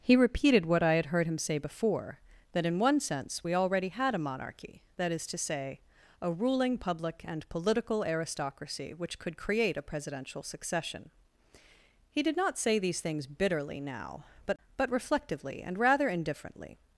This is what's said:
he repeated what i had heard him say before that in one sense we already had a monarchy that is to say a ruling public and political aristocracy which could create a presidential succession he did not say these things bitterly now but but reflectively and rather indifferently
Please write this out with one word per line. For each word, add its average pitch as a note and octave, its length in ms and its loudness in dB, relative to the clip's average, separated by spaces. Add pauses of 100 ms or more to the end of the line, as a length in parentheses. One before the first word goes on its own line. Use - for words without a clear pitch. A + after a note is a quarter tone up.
he B3 140 8
repeated B3+ 500 6
what E3 160 6
i D#3+ 120 6
had D#3+ 140 2
heard E3+ 200 2
him E3 100 -2
say D3+ 220 -2
before D3+ 580 -2 (360)
that E3+ 120 2
in E3+ 140 2
one C#4 200 4
sense - 440 -6
we E3+ 100 -2
already F#3 360 2
had B3+ 260 -2
a F3+ 40 -2
monarchy - 640 -8 (160)
that F3 140 0
is E3 160 -4
to - 100 -8
say C3+ 440 -4 (400)
a F3 100 0
ruling B3+ 460 2
public E3 480 -4
and E3 240 -8
political G#3+ 560 0
aristocracy D3+ 880 -4
which E3 260 -8
could E3+ 180 -8
create G#3 400 0
a C#3+ 60 -6
presidential C#3+ 580 -8
succession - 680 -6 (1000)
he D4 140 -2
did D#4 140 0
not F#4 200 0
say A3 220 2
these F3+ 220 -2
things D3+ 260 -4
bitterly D3 540 -2
now A#2+ 420 -8 (220)
but - 120 -2 (200)
but C4 120 0
reflectively E3+ 720 -2
and F3+ 160 -8
rather C4+ 300 4
indifferently D#3+ 720 -4 (200)